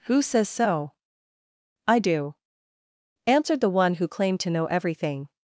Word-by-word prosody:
"Who 260 +4 +3
says 230 -8 +1
so?" 165 - -1 0.9
"I 230 +2 +6
do," 155 -8 -1 0.9
answered 300 +4 +3
the 220 - +4
one 185 -1 +2
who 175 0 -2
claimed 185 +2 -2
to 175 - -2
know 165 -1 -1
everything. 160 -5 -3
180 Hz, 140 wpm, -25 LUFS, 160-230 Hz, 0.9 s, I